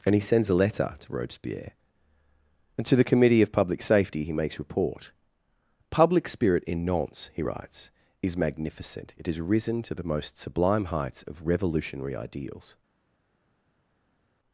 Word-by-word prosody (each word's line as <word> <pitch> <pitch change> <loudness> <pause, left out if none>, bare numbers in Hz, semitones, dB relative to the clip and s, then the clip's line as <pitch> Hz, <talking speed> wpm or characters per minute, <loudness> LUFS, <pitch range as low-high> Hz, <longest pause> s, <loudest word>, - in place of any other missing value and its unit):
And 95 - +5
he 105 - +4
sends 110 +1 +4
a 90 - +4
letter 95 +4 +2
to - - -14
Robespierre. - - -8 1.0
And 115 - -4
to - - +7
the 125 - +7
Committee 120 -3 +6
of 105 - +4
Public 90 -4 +1
Safety 95 -8 +3
he 80 - -6
makes 75 -1 -2
report: - - -4 0.8
"Public 165 +1 +5
spirit 90 -2 +2
in 85 +1 -4
Nantes," 90 -2 -1
he - - -5
writes, - - -7 0.3
"is 90 -2 -1
magnificent: 80 -2 -4
it - - -16
has 85 -1 -3
risen 110 +6 0
to - - -7
the 85 -1 -10
most 75 -2 -3
sublime 100 +5 +1
heights 75 -8 -4
of 75 +2 -15
revolutionary 80 -6 -2
ideals." 65 +3 -10
90 Hz, 150 wpm, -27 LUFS, 80-105 Hz, 1.0 s, to